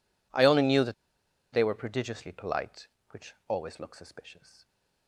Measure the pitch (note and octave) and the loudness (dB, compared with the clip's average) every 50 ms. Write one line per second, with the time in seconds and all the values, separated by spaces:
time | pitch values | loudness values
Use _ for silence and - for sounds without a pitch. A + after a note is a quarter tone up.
0 | _ _ _ _ _ _ - C3 B2+ C#3 D3+ D3 C#3 C3+ C3+ C#3 C3 A#2 A2 _ | _ _ _ _ _ _ 0 4 4 6 6 6 4 4 4 2 2 0 -4 _
1 | _ _ _ _ _ _ _ _ _ _ - A#2+ A2+ G#2+ G2+ - - A2+ G#2+ C3 | _ _ _ _ _ _ _ _ _ _ 0 0 0 0 -2 -4 -8 -6 -6 -6
2 | A#2+ B2 A2+ - - - F2+ - - F#2 D2+ D#2+ E2 - _ - - _ _ _ | -6 -6 -10 -12 -14 -16 -16 -12 -6 -4 -4 -4 -4 -8 _ -20 -20 _ _ _
3 | _ _ - - - - - _ _ _ A2 F#2 D#2+ D#2+ - - D#2 - - - | _ _ -20 -20 -20 -20 -20 _ _ _ -6 -6 -6 -10 -14 -14 -16 -16 -16 -20
4 | F2 - - - _ - - E2+ _ - - - _ _ _ _ _ _ _ _ | -20 -20 -20 -20 _ -20 -20 -20 _ -20 -20 -20 _ _ _ _ _ _ _ _
5 | _ | _